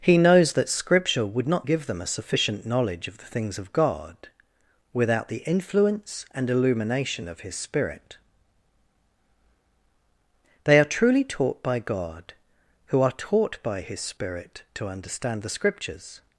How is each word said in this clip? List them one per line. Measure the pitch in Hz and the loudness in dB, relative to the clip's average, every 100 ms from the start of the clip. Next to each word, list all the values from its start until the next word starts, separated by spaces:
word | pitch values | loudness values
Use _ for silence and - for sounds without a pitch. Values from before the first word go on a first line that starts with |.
He | - 170 | 6 6
knows | 170 180 156 | 8 8 6
that | - - | 0 -2
Scripture | - - 180 180 - | -4 2 2 2 -2
would | 101 113 123 | -2 -2 -2
not | 175 - | -2 0
give | 160 143 | -2 -2
them | 90 | -8
a | 90 | -6
sufficient | - - 123 - 104 113 | -8 -2 -2 0 -4 -2
knowledge | 123 113 87 98 | -2 0 -4 -10
of | - | -14
the | - | -10
things | 120 110 92 | -6 -6 -6
of | 95 | -4
God, | - 151 78 80 - - _ _ _ _ _ _ | 0 0 0 -10 -18 -20 _ _ _ _ _ _
without | 123 117 113 - | -2 0 0 -2
the | 113 - | -8 -2
influence | 185 - 202 208 208 - - - | -2 0 2 2 0 -8 -16 -10
and | 139 123 | -4 0
illumination | 127 131 117 110 127 131 - 85 | 2 2 2 0 -2 -4 -8 -10
of | 85 | -12
His | 92 - | -12 -12
Spirit | - 151 98 71 _ - _ _ _ _ _ _ _ _ _ _ _ _ _ _ _ _ _ _ _ _ _ _ _ _ | -4 -2 -4 -6 _ -20 _ _ _ _ _ _ _ _ _ _ _ _ _ _ _ _ _ _ _ _ _ _ _ _
They | - 147 | 6 6
are | 147 | 6
truly | - 233 262 | 2 4 4
taught | 269 - 127 - | 0 -2 -2 -2
by | 135 123 | -4 -4
God | - 101 85 82 - - _ _ _ _ _ | -4 -6 -6 -10 -18 -20 _ _ _ _ _
who | 135 | 2
are | 131 | 2
taught | - - 208 214 - | -2 -2 0 0 -4
by | - 98 | -6 -6
His | - 101 | -8 -10
Spirit | - - 98 87 87 - - | -10 -8 -8 -8 -10 -20 -16
to | - 104 | -10 -8
understand | 95 90 - 123 110 | -8 -10 -8 -6 -6
the | 107 | -6
Scriptures. | - 208 - - 85 - - _ | -2 -2 -2 -12 -12 -16 -20 _